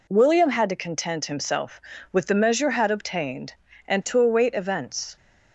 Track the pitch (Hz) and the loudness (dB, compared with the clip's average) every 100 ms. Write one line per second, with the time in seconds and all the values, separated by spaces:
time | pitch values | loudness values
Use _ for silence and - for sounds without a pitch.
0 | _ 202 269 339 330 233 208 185 175 156 | _ 4 6 6 4 2 -2 -2 -6 -6
1 | 175 165 - 147 - 147 147 - - - | -4 -6 -6 -6 -4 -4 -4 -12 -20 -20
2 | - 185 180 202 220 233 285 247 208 208 | -2 -2 0 2 2 2 0 0 0 -2
3 | - 180 139 135 143 - _ - - 196 | -4 -6 -6 -8 -12 -16 _ -20 -4 -4
4 | - 247 240 226 240 - 185 190 123 - | 0 2 4 4 2 0 -4 -6 -6 -10
5 | - - _ _ _ | -12 -16 _ _ _